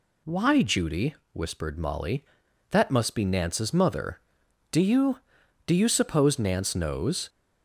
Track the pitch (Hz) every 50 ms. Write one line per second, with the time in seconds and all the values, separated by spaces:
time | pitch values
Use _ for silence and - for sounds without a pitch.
0 | _ _ _ _ _ 156 165 185 220 262 302 277 185 101 - 101 85 80 78 85
1 | 110 151 - _ _ _ _ - 85 - - _ 82 78 73 82 80 73 73 73
2 | 76 82 120 139 _ _ _ _ _ _ _ _ _ _ - 196 220 - 135 120
3 | 110 - _ 117 104 92 90 92 85 85 - - 110 - - 175 190 160 - 71
4 | 50 50 - - _ _ _ _ _ _ _ _ _ _ - 151 185 196 233 269
5 | 269 277 254 - _ _ _ _ _ _ _ _ _ - 165 180 214 233 - -
6 | - - - 156 139 147 139 - 107 95 92 92 98 - - 95 82 76 69 67
7 | 82 127 185 - - - _ _ _ _ _ _